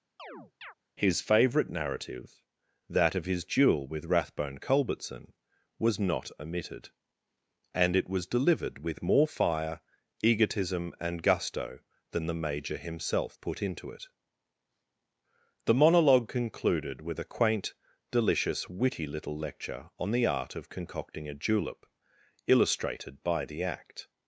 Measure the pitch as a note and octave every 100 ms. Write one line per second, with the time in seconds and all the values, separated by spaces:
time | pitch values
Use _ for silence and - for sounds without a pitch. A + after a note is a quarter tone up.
0 | _ _ - D#4+ - _ - - _ -
1 | G2 F2 - A2 B2+ C#3 - F2 D2 C2
2 | - B1+ A#1+ _ _ _ _ _ _ F2
3 | E2 F#2 E2 F2+ - - C3+ D#2 C2+ D#2
4 | D#2+ F2 D#2+ - C#2+ C#2 - C#3 A#2 -
5 | - B1 - _ _ _ _ _ A2+ G#2
6 | F#2+ C#2+ - - D#2 F2 - A#1+ - _
7 | _ _ _ _ _ _ _ E2+ F2+ F2+
8 | F2 F#2+ - A#2+ D3+ C3 C#2 - D#2 D#2
9 | F2 A#2 D#3 - F#2+ D#2+ D#2+ D#2 _ _
10 | _ _ A2+ A2 G#2+ G#2+ F2+ F2+ F2 -
11 | E2+ E2+ F#2+ F2+ - D#2 A#1+ B1+ _ _
12 | _ E2+ D#2+ E2+ D#2+ D2 C#2+ D2+ E2+ E2
13 | - G2+ C2+ _ - - G2 F2+ C#2 G#1
14 | - _ _ _ _ _ _ _ _ _
15 | _ _ _ _ _ _ - A#2+ D#3 F3
16 | D3+ B2+ A2+ B2 A#2 - G#2+ E2+ C#2+ B1+
17 | D#2+ D#2+ D#2+ - A2 A2 - _ _ _
18 | _ A#2+ G#2+ E2 - D2+ - F2+ B2+ -
19 | D2+ D2+ - D2+ D#2 - - B1+ D#2 _
20 | F2+ A#2+ A2 C#2 C#2 E2 - - F2 E2
21 | - E2 D2+ C#2+ - G#2+ D2 - _ _
22 | _ _ _ _ - B2+ G2+ - C#2+ A#1
23 | - C#2 F2 E2 C#2 D2+ F2+ C2+ - -
24 | - _